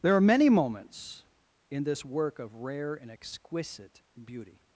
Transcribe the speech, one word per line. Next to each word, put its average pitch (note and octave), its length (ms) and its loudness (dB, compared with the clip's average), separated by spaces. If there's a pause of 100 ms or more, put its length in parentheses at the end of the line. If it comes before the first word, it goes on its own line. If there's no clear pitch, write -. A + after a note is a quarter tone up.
There F#3+ 140 4
are G3 60 6
many B3+ 280 6
moments C3 760 0 (440)
in C#3+ 140 -6
this C#3+ 200 -4
work D3 360 -4
of A2+ 160 -12
rare C#3+ 400 -8
and B2 160 -18
exquisite - 880 -12 (240)
beauty. A2 360 -16 (140)